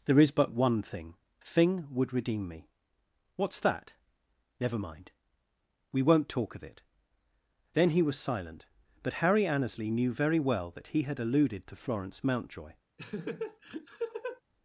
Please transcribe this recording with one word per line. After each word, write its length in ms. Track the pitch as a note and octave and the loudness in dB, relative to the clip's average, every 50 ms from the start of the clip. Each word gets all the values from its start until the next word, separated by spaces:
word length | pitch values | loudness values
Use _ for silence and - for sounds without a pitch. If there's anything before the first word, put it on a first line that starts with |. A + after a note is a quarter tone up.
| _ | _
There 140 | - C3+ C#3 | 6 8 8
is 120 | D#3 D3 | 8 8
but 200 | - D3 C#3 - | 6 2 0 2
one 300 | A2+ A#2 C3 B2+ A#2 A2 | 2 2 2 2 2 0
thing 320 | G2 - - F2+ D#2+ E2 E2+ _ _ _ _ _ | -2 -4 -10 -10 -10 -12 -16 _ _ _ _ _
thing 460 | - - - E3 E3+ F3 F#3+ F#3 D#3 C#3+ | -20 0 4 4 4 4 4 -2 -6 -6
would 220 | C3+ B2 C3 B2 B2 | -2 -2 -2 0 0
redeem 340 | B2 A2+ - A2 G#2+ G2 | -4 -2 -2 -4 -4 -4
me." 200 | F2 E2 D#2+ D2 _ _ _ _ _ _ _ _ _ _ _ _ _ _ | -6 -10 -12 -16 _ _ _ _ _ _ _ _ _ _ _ _ _ _
"What's 240 | - G3 - - - | -4 -4 -4 -4 0
that?" 340 | - F#3+ F#2+ - - - - _ _ _ _ _ _ _ _ _ _ _ _ _ | 0 0 0 0 -10 -18 -20 _ _ _ _ _ _ _ _ _ _ _ _ _
"Never 200 | B2 A#2+ A#2+ A2 | -4 -2 -2 -2
mind. 320 | F#2+ E2 D#2+ D2+ F2+ - _ _ _ _ _ _ _ _ _ _ _ _ _ _ _ _ | -4 -6 -8 -14 -18 -20 _ _ _ _ _ _ _ _ _ _ _ _ _ _ _ _
We 100 | - C3 | -2 2
won't 260 | C3 D3 E3 D#3+ C#3+ | 6 6 6 6 4
talk 280 | - - C3 A2 - - | 0 -2 -4 -4 -4 -8
of 80 | G2 D#2 | -14 -14
it." 180 | C#2 - - _ _ _ _ _ _ _ _ _ _ _ _ _ _ _ _ _ _ _ | -16 -18 -20 _ _ _ _ _ _ _ _ _ _ _ _ _ _ _ _ _ _ _
Then 180 | D3 F3 F3 | 2 4 4
he 100 | D3+ F3 | 4 2
was 160 | E3 D3 C3+ | 2 2 0
silent, 480 | - - - B2 G2+ F2 E2 D#2+ - - _ _ _ _ _ _ _ - | -2 -4 -4 -4 -4 -4 -8 -12 -16 -20 _ _ _ _ _ _ _ -8
but 180 | C3 - - | -6 -4 0
Harry 240 | E3 F3 G3+ G#3+ G#3 | 2 2 2 2 2
Annesley 460 | E3+ D3 C#3 C3 G#2+ - - A2 A2 | 2 0 0 0 -2 -4 -6 -4 -2
knew 200 | A2+ A#2 B2 B2 | 0 0 0 0
very 280 | A2+ - D3 D3+ E3 E3 | 0 0 0 2 2 2
well 320 | C#3+ C3+ A#2+ G2 F2 F2 | 2 2 0 0 -2 -6
that 160 | - - - | -10 -14 -16
he 160 | - - D#3 C#3 | -4 -2 -2 -2
had 160 | C#3 D3 - | -2 -4 -4
alluded 480 | A#2 A#2 B2 D3 D3 B2+ G#2+ F#2 - | -2 0 4 4 2 2 0 -6 -10
to 80 | - G2 | -14 -18
Florence 480 | - - - A#2 G2+ F#2 F#2+ - - - | -10 -6 -4 -2 -2 -4 -6 -8 -2 0
Mountjoy. 500 | C3+ B2+ A#2+ - - - - D#2 D2+ - _ _ _ _ - - - - F#3 E3+ - - - A4+ - - _ - - - - - - - - A#4 A4+ - A4+ - B4+ B4+ - _ _ _ _ | 0 0 0 -2 -6 -12 -14 -14 -14 -16 _ _ _ _ -20 -14 -10 -10 -8 -8 -8 -8 -6 -8 -10 -10 _ -20 -14 -14 -14 -14 -14 -8 -8 -8 -8 -8 -10 -10 -10 -12 -12 _ _ _ _